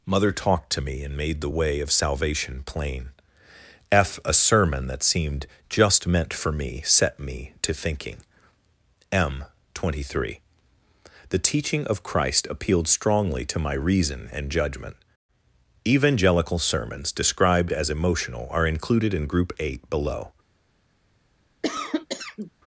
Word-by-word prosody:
'Mother 100 +2 +2
talked - - -1
to - - +1
me 65 0 -7
and 70 0 -9
made 75 +1 -4
the 70 - -4
way 75 -1 -1
of 75 +1 -5
salvation 70 -3 0
plain.' 65 -5 -7 0.8
F,. 100 -3 +4
'A - - -1
sermon 80 - +5
that 65 0 -7
seemed 70 -4 +1 0.2
just 105 -5 +5
meant 85 -2 0
for 80 - -2
me 70 -4 -6
set - - +5
me 65 -3 -11
to - - +1
thinking.' 75 -4 -7 0.9
M, 75 -8 0 0.3
twenty 70 -1 -4
three. - - -5 0.9
'The 95 - 0
teaching 150 - +1
of 105 -3 -3
Christ - - +1
appealed 85 -4 0
strongly 95 - +2
to - - -3
my 75 -3 -3
reason 75 -1 -1
and 70 -1 -7
judgment.' 70 -5 -4 0.9
Evangelical 95 - +4
sermons 75 - -2
described 90 -2 +3
as 75 - -1
emotional 75 -7 -2
are 80 0 +1
included 110 +7 0
in 75 -5 -2
group 90 +4 -1
eight 65 -5 -6
below. - - -4
80 Hz, 130 wpm, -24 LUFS, 70-95 Hz, 0.9 s, sermon